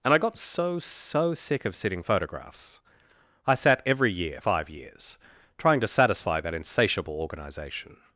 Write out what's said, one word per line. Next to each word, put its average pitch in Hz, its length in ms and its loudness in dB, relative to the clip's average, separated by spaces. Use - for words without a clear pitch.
And 131 100 6
I 156 40 8
got 220 200 0
so, 175 420 -2
so - 540 0
sick - 300 -2
of 98 120 -2
sitting 92 260 -2
photographs. - 800 -4
I 135 80 4
sat 135 320 4
every 131 260 2
year 82 280 -4
five 85 300 0
years, - 500 -16
trying 151 220 4
to 113 80 0
satisfy 90 540 2
that 82 120 -6
insatiable 82 600 -2
organization. 76 880 -8